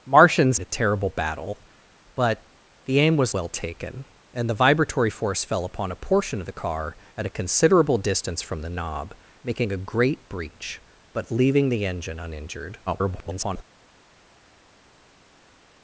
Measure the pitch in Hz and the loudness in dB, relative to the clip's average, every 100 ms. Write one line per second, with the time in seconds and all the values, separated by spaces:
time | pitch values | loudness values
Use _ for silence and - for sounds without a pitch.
0 | - 139 170 - 131 123 - - 110 104 | 6 8 8 8 4 2 -4 -2 0 2
1 | 98 - 80 76 82 104 - - _ _ | 0 -2 -4 -4 -8 -10 -14 -20 _ _
2 | - - 120 110 - _ _ _ - 135 | -12 -2 0 0 -8 _ _ _ 0 2
3 | 156 160 127 98 85 - 85 85 82 131 | 4 4 2 0 -4 -6 -8 -8 -10 -10
4 | 135 _ _ 123 117 110 127 156 156 - | -16 _ _ -6 -4 4 4 4 2 0
5 | 113 - 107 92 - 104 90 - 95 90 | 0 0 -4 -4 -4 -4 -4 -6 -6 -6
6 | - 190 - 110 87 - 90 80 78 - | 0 0 0 -6 -8 -6 -6 -4 -6 -10
7 | - - 101 - 90 - 160 185 147 117 | -16 -8 -6 -4 -4 2 6 6 4 2
8 | 101 95 - 85 - 85 82 87 82 76 | 0 -2 -4 -8 -8 -8 -6 -6 -6 -8
9 | 71 - - _ 127 113 113 98 95 113 | -10 -16 -20 _ -8 -4 -2 -4 -4 0
10 | 127 156 - 92 80 - - - - _ | 0 0 -8 -10 -10 -10 -14 -14 -18 _
11 | _ 113 101 110 135 139 139 117 98 90 | _ -10 -4 2 4 4 2 0 -2 -4
12 | 85 80 85 78 76 85 80 - - 85 | -8 -10 -10 -10 -10 -12 -12 -10 -6 -2
13 | 98 90 - 90 104 92 - _ _ _ | -2 -2 -8 -6 -6 -8 -12 _ _ _
14 | _ _ _ _ _ _ _ _ _ _ | _ _ _ _ _ _ _ _ _ _
15 | _ _ _ _ _ _ _ _ | _ _ _ _ _ _ _ _